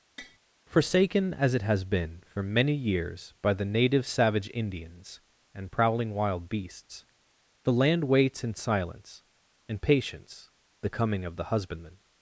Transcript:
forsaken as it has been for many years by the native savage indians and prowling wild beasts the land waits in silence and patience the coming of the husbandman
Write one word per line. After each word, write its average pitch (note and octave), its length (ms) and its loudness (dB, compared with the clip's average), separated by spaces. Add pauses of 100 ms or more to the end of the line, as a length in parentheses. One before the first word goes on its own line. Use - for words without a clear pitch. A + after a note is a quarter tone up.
(680)
forsaken F#3 640 2
as C3+ 200 2
it B2 80 0
has G2 240 2
been F2 400 -2
for - 160 -6
many A#2 320 2
years F#2 680 -2
by G2+ 140 2
the G2 100 -2
native B2 420 2
savage G#2+ 480 2
indians F2+ 680 -8 (320)
and F#2+ 180 -10
prowling A2+ 420 0
wild G2 360 -2
beasts - 560 -8 (580)
the C3 80 2
land D3+ 320 4
waits C3+ 400 4
in A2+ 100 -4
silence - 680 -4 (460)
and G#2+ 120 -6
patience - 680 -2 (320)
the G#2 80 -2
coming G#2 340 -2
of E2+ 140 -8
the F2+ 80 -4
husbandman E2+ 540 -6 (220)